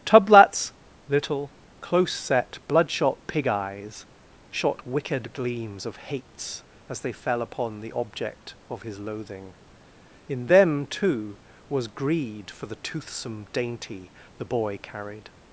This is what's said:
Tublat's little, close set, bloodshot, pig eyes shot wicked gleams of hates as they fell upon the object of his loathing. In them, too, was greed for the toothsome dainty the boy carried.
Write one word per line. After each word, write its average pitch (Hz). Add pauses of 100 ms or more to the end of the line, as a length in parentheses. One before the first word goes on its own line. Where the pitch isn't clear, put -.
Tublat's 208 (360)
little, 143 (280)
close 180
set, - (100)
bloodshot, 147
pig 135
eyes 101 (440)
shot -
wicked 127
gleams 117
of 110
hates - (260)
as -
they 123
fell 120
upon 113
the 110
object 113 (140)
of 117
his 104
loathing. 104 (760)
In 123
them, 165
too, 107 (320)
was 131
greed 120
for -
the 107
toothsome 110
dainty 117 (280)
the -
boy 104
carried. 104 (240)